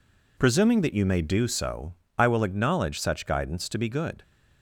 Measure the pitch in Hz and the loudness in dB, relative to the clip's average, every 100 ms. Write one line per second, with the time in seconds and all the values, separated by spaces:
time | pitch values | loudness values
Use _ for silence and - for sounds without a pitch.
0 | _ _ _ _ 127 131 220 233 160 101 | _ _ _ _ 2 4 4 4 2 2
1 | 95 92 78 95 120 - 64 58 78 85 | 2 2 2 0 0 -2 -6 -6 -12 -14
2 | _ - 120 117 104 98 120 180 85 73 | _ 2 2 2 0 0 0 0 -2 -2
3 | - 80 - 71 69 85 - 107 113 135 | -4 -4 -2 -4 -2 -6 -6 -4 -4 -4
4 | 160 - _ _ _ _ | -6 -10 _ _ _ _